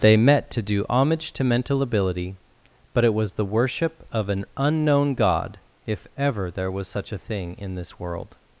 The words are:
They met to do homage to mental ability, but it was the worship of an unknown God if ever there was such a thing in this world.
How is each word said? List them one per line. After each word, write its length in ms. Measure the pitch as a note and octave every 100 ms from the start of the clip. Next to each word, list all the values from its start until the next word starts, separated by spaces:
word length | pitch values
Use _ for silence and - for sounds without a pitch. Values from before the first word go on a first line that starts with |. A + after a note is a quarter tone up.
They 160 | G#2+ A2
met 320 | B2 C#3+ -
to 120 | -
do 200 | G2+ G2+ -
homage 420 | B2 C#3+ D#3+ -
to 100 | -
mental 400 | C3 A#2+ B2 C#3
ability, 540 | C3 A2 F#2+ F2+ F2+ F#2+ _ _ _ _ _
but 140 | B2+
it 80 | A2+
was 200 | G#2+ G#2+
the 120 | -
worship 580 | G2 A2 B2+ - E3 - -
of 180 | A2+ G2+
an 160 | G2 G2 -
unknown 560 | C#3 D#3 D3+ C#3+ C#3+
God 460 | A#2+ G2+ E2 F2+ - _ _
if 220 | - G#2+ - -
ever 320 | C#3+ G#2+ F2+
there 220 | F2+ F#2
was 160 | F#2+ F#2+
such 240 | G#2 -
a 80 | G2+
thing 360 | - G#2 F2 F2
in 160 | G2
this 240 | F#2 F2 -
world. 360 | F2 F2 F#2+ - _ _